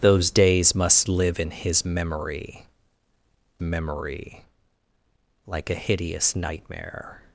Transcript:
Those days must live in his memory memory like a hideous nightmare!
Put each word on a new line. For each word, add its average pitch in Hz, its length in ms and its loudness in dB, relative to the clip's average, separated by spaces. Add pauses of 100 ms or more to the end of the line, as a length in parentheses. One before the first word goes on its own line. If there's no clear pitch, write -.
Those 98 300 6
days 92 420 6
must 90 340 2
live 90 320 0
in 82 120 -4
his - 340 -2
memory 82 800 -6 (960)
memory 78 840 -6 (1040)
like 85 240 -6
a 87 40 0
hideous 87 640 -2
nightmare! 82 880 -8 (120)